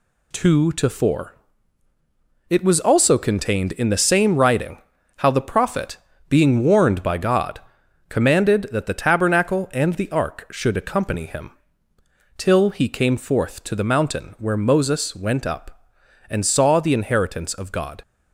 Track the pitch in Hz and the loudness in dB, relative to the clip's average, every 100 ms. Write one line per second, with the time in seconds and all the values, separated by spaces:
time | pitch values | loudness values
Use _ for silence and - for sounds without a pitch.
0 | _ _ _ - 180 151 160 160 131 - | _ _ _ 0 2 4 2 0 -2 0
1 | 113 78 - _ _ _ _ _ _ _ | 0 0 -8 _ _ _ _ _ _ _
2 | _ _ _ _ _ 180 185 170 208 330 | _ _ _ _ _ 0 2 2 4 4
3 | - 135 - 104 - 98 92 - 117 101 | 4 2 2 -2 0 -2 -2 -2 0 0
4 | - 190 214 156 127 120 117 - _ _ | 2 2 2 4 2 2 -4 -14 _ _
5 | _ - 139 131 - 214 247 - - - | _ -2 0 0 0 0 0 -4 -10 -14
6 | _ _ _ 147 147 120 131 208 147 92 | _ _ _ 4 4 4 4 4 4 2
7 | 90 87 107 123 - - - _ _ _ | -2 -4 -2 -2 -4 -12 -20 _ _ _
8 | _ - 123 165 202 208 - 110 - 98 | _ 0 2 4 4 0 0 -6 -6 -2
9 | 156 170 180 175 175 185 180 127 156 170 | 0 2 2 0 0 -4 -4 -2 0 0
10 | 190 156 80 - - - 123 92 - 196 | -4 -2 -4 -6 -18 -4 -2 -2 -4 -4
11 | 190 87 80 - - _ _ _ _ _ | -4 -6 -6 -12 -12 _ _ _ _ _
12 | _ _ _ - - 185 202 - 123 - | _ _ _ -6 2 4 4 0 -4 0
13 | 127 127 - 131 82 - - 104 104 131 | 0 0 0 -2 -2 -8 -8 -4 0 0
14 | 156 - - - 110 107 107 151 135 143 | 0 -4 -10 -8 -4 -2 2 2 2 -4
15 | - 87 98 131 90 73 - - _ _ | -6 -6 -4 -4 -4 -8 -12 -20 _ _
16 | _ _ _ 107 98 - 135 160 156 123 | _ _ _ -4 0 2 2 2 2 -2
17 | 101 117 92 - 87 - 92 90 71 73 | 0 0 0 -4 -10 -10 -8 -8 -8 -14
18 | - _ _ | -20 _ _